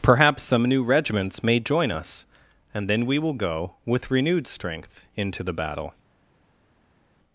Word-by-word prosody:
Perhaps 140 0 +6
some 125 -2 +3
new 130 +1 +3
regiments 110 - +1
may 115 +1 +4
join 150 +8 +1
us, 80 -2 -3 0.5
and 105 -1 -5
then 110 +3 +2
we 135 +3 +1
will 160 0 -1
go 90 - -4
with 125 +2 -1
renewed 140 +3 +1
strength 80 -3 -9
into 100 -3 -4
the - - -4
battle." - - -6
120 Hz, 145 wpm, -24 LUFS, 100-135 Hz, 0.5 s, Perhaps